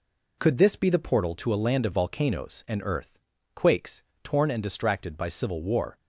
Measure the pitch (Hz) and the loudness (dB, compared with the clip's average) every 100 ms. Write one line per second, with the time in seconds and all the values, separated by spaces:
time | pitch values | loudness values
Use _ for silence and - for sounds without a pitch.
0 | _ _ _ _ 165 127 202 - 185 170 | _ _ _ _ 0 6 4 4 0 0
1 | - 120 87 85 120 104 113 135 110 90 | 2 0 0 -2 -2 0 2 0 0 0
2 | 87 - 147 82 55 - - 104 98 78 | -2 -2 -2 -2 -6 -12 -6 -6 -2 -4
3 | - _ _ _ _ - 175 110 - - | -6 _ _ _ _ 2 2 2 -2 -14
4 | _ _ - 143 151 117 101 - 110 98 | _ _ -2 0 0 0 -4 0 0 0
5 | 87 80 87 - 113 82 87 113 62 - | -6 -6 -4 -2 -4 -4 0 0 -2 -8